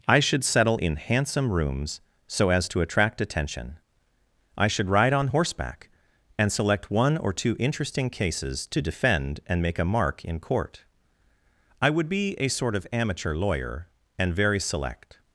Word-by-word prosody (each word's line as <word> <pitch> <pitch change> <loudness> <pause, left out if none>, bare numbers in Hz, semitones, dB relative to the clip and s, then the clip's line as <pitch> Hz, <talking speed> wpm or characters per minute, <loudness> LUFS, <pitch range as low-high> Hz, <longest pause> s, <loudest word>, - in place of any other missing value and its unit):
I 140 - +8
should 145 -1 +3
settle 115 -2 +4
in 85 -6 -1
handsome 135 - 0
rooms 75 -3 -2 0.3
so - - +2
as 90 0 +3
to 90 - 0
attract 105 +8 +2
attention; 80 - -5 0.8
I 100 - +3
should 105 -1 0
ride 105 +7 +5
on 140 -1 +2
horseback 150 +6 -2 0.5
and 105 -2 +3
select 105 0 0
one 130 +9 +4
or 100 -11 -2
two 115 +3 -1
interesting 140 0 -1
cases 80 - -3
to - - -1
defend 70 +2 0
and 85 -1 -1
make 85 +1 -2
a 85 - +2
mark 115 +6 0
in 80 -1 -6
court. - - -4 1.0
I 140 - +6
would 160 +1 0
be 195 0 -1
a 135 0 0
sort 120 -3 -1
of 90 -4 -4
amateur 105 -9 -2
lawyer, 80 -2 -3 0.3
and 90 -2 0
very 105 0 +3
select. - - -5
105 Hz, 165 wpm, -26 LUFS, 85-130 Hz, 1.0 s, I